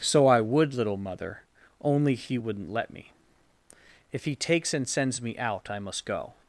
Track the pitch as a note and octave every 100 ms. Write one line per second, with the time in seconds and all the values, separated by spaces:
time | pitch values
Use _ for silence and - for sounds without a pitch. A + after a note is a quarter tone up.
0 | - D3+ C3+ A#2+ A2 C#3+ D#3 B2+ G#2+ G2
1 | F#2+ F2+ F2+ - _ _ - _ D3 C#3+
2 | D3 A#2+ - B2+ A2+ G2+ E2 G#2+ - -
3 | - _ _ _ _ _ _ - - -
4 | _ C#3 D#3+ C#3 - E3+ - D3+ B2+ -
5 | C3+ A#2 A#2 - A#2+ G2 - G#2 G2 -
6 | - F#2+ A1 -